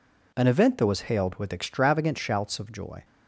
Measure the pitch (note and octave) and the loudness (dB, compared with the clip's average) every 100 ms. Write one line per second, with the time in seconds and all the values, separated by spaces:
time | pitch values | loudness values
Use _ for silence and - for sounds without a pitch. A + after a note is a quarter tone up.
0 | _ _ _ - B2+ B2+ B3 B3+ G#2+ G2 | _ _ _ 2 2 6 4 4 0 0
1 | - A2+ F#2 - G2+ F2+ - - C3+ D3+ | -2 0 0 -4 -8 -8 -8 0 2 2
2 | D#3 C#3+ - G#2 G#2 - G#2+ G#2+ F#2 F#2 | 0 -4 -4 -4 -4 -8 -10 -12 -12 -14
3 | - _ | -18 _